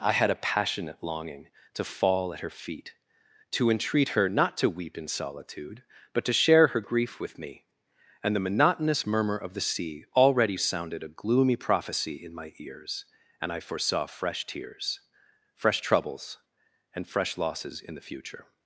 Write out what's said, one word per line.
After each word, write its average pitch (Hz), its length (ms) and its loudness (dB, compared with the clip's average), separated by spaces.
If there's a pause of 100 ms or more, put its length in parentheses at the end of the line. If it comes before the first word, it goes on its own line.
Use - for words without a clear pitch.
I 107 100 4
had 107 180 4
a 95 40 2
passionate - 680 -2
longing 80 460 -6 (260)
to 101 80 -4
fall 92 500 0
at 80 60 -12
her 85 100 -6
feet, - 460 -10 (560)
to 120 180 4
entreat 131 400 2
her 101 180 2
not 120 320 0
to 117 120 4
weep 82 260 -8
in 80 120 -8
solitude, 73 720 -8 (320)
but 120 100 0
to 127 80 0
share 160 360 8
her 120 120 0
grief 120 400 -2
with - 180 -6
me, - 300 -12 (560)
and 107 120 2
the 95 120 0
monotonous 151 580 2
murmur 107 320 0
of 92 180 -8
the 101 60 -6
sea 80 440 -6 (100)
already 127 420 6
sounded 82 460 -4
a 80 60 -10
gloomy 123 480 4
prophecy 85 680 -2
in 85 80 -12
my 80 260 -12
ears, 73 480 -12 (340)
and 87 120 -4
I 85 60 -4
foresaw 82 480 -2
fresh - 400 -6
tears, - 540 -8 (560)
fresh - 240 2
troubles, 76 580 -2 (560)
and 90 100 -6
fresh - 320 -2
losses 78 440 -6
in - 160 -12
the - 120 -16
future. - 400 -14 (180)